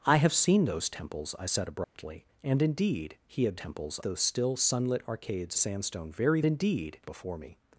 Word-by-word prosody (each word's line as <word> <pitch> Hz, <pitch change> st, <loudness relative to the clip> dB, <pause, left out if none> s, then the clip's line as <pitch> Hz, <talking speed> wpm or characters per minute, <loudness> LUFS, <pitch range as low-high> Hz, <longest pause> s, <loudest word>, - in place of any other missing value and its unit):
"I 145 Hz, -, +7 dB
have 160 Hz, +1 st, +4 dB
seen 180 Hz, +4 st, +6 dB
those -, -, -1 dB
temples," 75 Hz, 0 st, -7 dB
I -, -, -11 dB
said -, -, +1 dB
abruptly, 80 Hz, +1 st, -11 dB, 0.2 s
and 135 Hz, 0 st, +1 dB
indeed 155 Hz, -, -1 dB
he -, -, -3 dB
had -, -, 0 dB
temples 75 Hz, +1 st, -7 dB
those 95 Hz, -1 st, -5 dB
still, 125 Hz, +1 st, +2 dB
sunlit 125 Hz, -1 st, +2 dB
arcades 95 Hz, -6 st, -6 dB
sandstone 100 Hz, -6 st, -1 dB
very 155 Hz, -, +2 dB
indeed 155 Hz, -, -1 dB
before 90 Hz, -2 st, -11 dB
me. 75 Hz, -, -17 dB
125 Hz, 170 wpm, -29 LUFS, -, 0.2 s, I